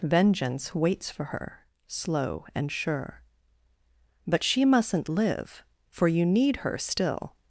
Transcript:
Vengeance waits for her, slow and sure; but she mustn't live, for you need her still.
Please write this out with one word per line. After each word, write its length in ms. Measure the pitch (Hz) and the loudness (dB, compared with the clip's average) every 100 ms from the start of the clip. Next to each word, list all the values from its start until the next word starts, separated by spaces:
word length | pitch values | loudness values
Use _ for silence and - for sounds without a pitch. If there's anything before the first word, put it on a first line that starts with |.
Vengeance 720 | 151 165 202 190 127 127 - | 4 4 6 4 -2 -4 -6
waits 380 | 165 165 - - | 0 0 0 -8
for 140 | - | -10
her, 400 | 147 - - - _ _ _ | -8 -6 -10 -14 _ _ _
slow 580 | - - 156 131 78 - | -8 -4 -2 -2 -6 -8
and 160 | - 147 | -6 -4
sure; 500 | - - 143 - - - _ _ _ _ _ _ _ _ _ | -4 -4 -4 -6 -14 -20 _ _ _ _ _ _ _ _ _
but 180 | - 170 | -2 -2
she 220 | - 254 | 0 4
mustn't 420 | 269 254 220 190 - | 6 6 4 -2 0
live, 560 | 160 220 - - - _ _ _ | 0 0 -2 -6 -14 _ _ _
for 180 | - 170 | 0 2
you 180 | 165 | 4
need 320 | 175 202 277 262 | 4 4 2 0
her 200 | - - | -4 -6
still. 580 | - - 175 - - _ _ | -6 -2 -2 -2 -8 _ _